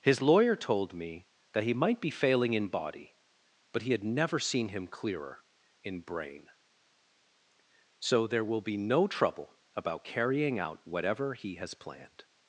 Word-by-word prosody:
His 135 -1 +5
lawyer 205 - +8
told 100 - -1
me 85 +1 -10 0.3
that 110 - +2
he 120 +2 +1
might 230 - +2
be 165 - 0
failing 130 -5 +3
in 105 -3 0
body, - - -6 0.6
but 115 - -2
he 130 - -1
had 110 -5 +2
never 155 +9 +1
seen 120 -7 +1
him 95 -2 -7
clearer - - -7 0.4
in 95 -3 -7
brain. 75 -4 -9 1.5
So 115 - +3
there 115 -1 0
will 110 0 -1
be 105 0 -4
no 125 - +4
trouble 200 - -1 0.2
about - - -4
carrying 130 +3 +1
out 90 - -5
whatever 140 -1 -2
he 105 -8 -9
has - - -8
planned." - - -16
115 Hz, 160 wpm, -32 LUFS, 100-135 Hz, 1.5 s, lawyer